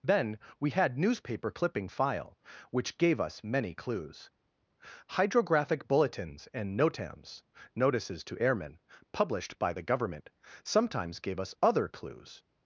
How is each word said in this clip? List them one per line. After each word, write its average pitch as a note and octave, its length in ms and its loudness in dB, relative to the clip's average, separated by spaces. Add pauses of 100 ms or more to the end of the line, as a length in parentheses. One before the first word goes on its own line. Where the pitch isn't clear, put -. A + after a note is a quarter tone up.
Then B2+ 360 2 (200)
we D3 120 0
had D3+ 260 2
newspaper C3+ 540 0
clipping G#2+ 360 -2
file, A#2+ 520 -2 (320)
which B2 260 -2
gave E3 240 4
us - 220 -4
many G#2+ 320 -2
clues. F2+ 560 -6 (800)
Hydrographic E3+ 800 2
bulletins G#2 680 2
and G2 200 -4
Notams A#2 680 -2 (320)
(notices A#2 480 0
to - 160 -8
airmen), F#2 400 0 (320)
published B2+ 480 -2
by F2+ 140 0
the F2+ 100 -6
government, G2+ 480 -2 (320)
sometimes A2+ 560 0
gave F#2 200 -4
us F#2+ 220 -6
other F#3 260 4
clues. - 540 -14 (240)